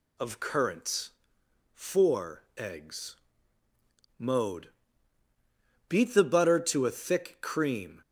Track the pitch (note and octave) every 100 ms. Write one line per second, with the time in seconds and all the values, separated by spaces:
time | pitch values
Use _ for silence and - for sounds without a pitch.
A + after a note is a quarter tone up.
0 | _ _ A#2+ A2 - D3+ A#2+ E2 - -
1 | - _ _ _ _ _ _ _ - F#3+
2 | F#3 A2+ E2+ D2+ _ - G#2+ D#2+ D#2 -
3 | - - _ _ _ _ _ _ _ _
4 | _ _ A#2 B2+ G#2+ F2 - _ _ _
5 | _ _ _ _ _ _ _ _ _ F3+
6 | A#3+ G3+ D#3 E3+ E3+ E3+ - D3 B2 -
7 | - F3+ F3 - - D#3 D3 A#2 F2 -
8 | _